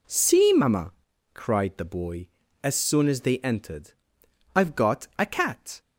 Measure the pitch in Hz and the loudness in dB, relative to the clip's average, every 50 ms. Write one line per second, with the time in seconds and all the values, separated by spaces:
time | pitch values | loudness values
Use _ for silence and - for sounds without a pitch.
0 | _ _ - - - - 349 359 415 415 392 311 170 127 107 92 80 87 _ _ | _ _ -4 -2 2 4 6 6 6 6 6 4 4 2 0 0 -2 -8 _ _
1 | _ _ _ _ _ _ _ - - - 113 101 98 95 - - 87 85 98 90 | _ _ _ _ _ _ _ -12 -4 -2 0 0 0 -2 -4 -8 -10 -8 -6 -6
2 | 87 87 85 87 87 _ _ _ _ _ _ _ - 139 139 - - - 156 147 | -6 -6 -8 -10 -12 _ _ _ _ _ _ _ -6 -4 -4 -2 -2 0 2 2
3 | 147 147 139 123 - 131 127 123 - 131 117 101 - - 82 76 - - _ _ | 2 2 0 0 0 -2 -2 -2 -2 -4 -4 -4 -6 -10 -14 -14 -14 -18 _ _
4 | _ _ _ _ _ _ _ _ _ _ _ 185 196 165 - - 117 107 127 - | _ _ _ _ _ _ _ _ _ _ _ 0 0 0 0 0 2 2 2 -2
5 | - _ _ - 202 - - - 349 285 - _ _ - - - _ _ _ | -8 _ _ -4 -4 -2 -2 -4 -4 -4 -4 _ _ -20 -20 -20 _ _ _